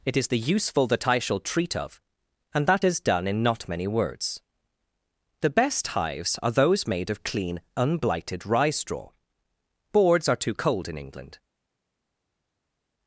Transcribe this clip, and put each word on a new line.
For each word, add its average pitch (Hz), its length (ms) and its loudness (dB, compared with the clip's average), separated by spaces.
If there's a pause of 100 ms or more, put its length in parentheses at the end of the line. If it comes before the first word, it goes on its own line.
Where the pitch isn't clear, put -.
It 131 120 0
is 127 100 0
the 120 120 0
useful 139 480 2
that 117 200 0
I 123 120 2
shall 101 200 -2
treat - 360 -2
of, 71 260 -6 (520)
and 147 140 2
that 196 180 4
is 180 180 2
done 92 260 2
in 104 160 0
not 113 260 0
many 90 180 -4
words. 104 540 -4 (1000)
The 151 80 2
best 254 400 0
hives 80 540 -4
are 120 80 0
those 147 360 2
made 90 240 -2
of 104 120 -6
clean 87 380 -4 (160)
unblighted 113 680 -2
rye 117 260 2
straw. - 400 -8 (840)
Boards 175 360 6
are 123 80 2
too - 160 -4
cold 98 360 -2
in 80 80 -8
England. 69 420 -14 (1700)